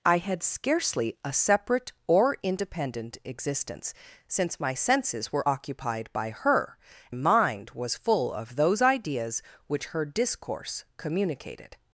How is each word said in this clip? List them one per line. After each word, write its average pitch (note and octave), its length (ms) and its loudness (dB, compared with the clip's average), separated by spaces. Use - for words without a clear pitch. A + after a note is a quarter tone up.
I F3 140 6
had F3 240 -2
scarcely - 800 0
a C#3 80 -4
separate A#3+ 600 2
or A3 340 6
independent D3 800 -4
existence, - 720 -6
since - 320 -2
my C3+ 140 -2
senses A#3+ 580 0
were C#3+ 160 0
occupied C3 680 -2
by A2 180 -4
her, - 480 0
mind C#3 600 2
was B2 260 -6
full D#3+ 360 2
of A2+ 220 -8
those F3 260 4
ideas D3+ 600 0
which C#3+ 200 -4
her D#3 180 -2
discourse - 800 -4
communicated. D3 800 -4